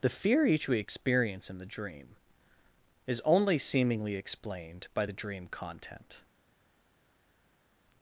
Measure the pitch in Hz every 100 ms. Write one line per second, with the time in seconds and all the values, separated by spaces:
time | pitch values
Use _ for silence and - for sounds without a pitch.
0 | 131 - 202 285 285 156 - 117 104 -
1 | 135 127 113 92 - 92 92 - 101 73
2 | 67 101 _ _ _ _ _ _ _ _
3 | - 120 156 185 202 156 - 135 123 113
4 | 107 98 - - 107 92 82 87 - -
5 | 104 101 107 98 90 - 87 85 - -
6 | - - _ _ _ _ _ _ _ _
7 | _ _ _ _ _ _ _ _ _ _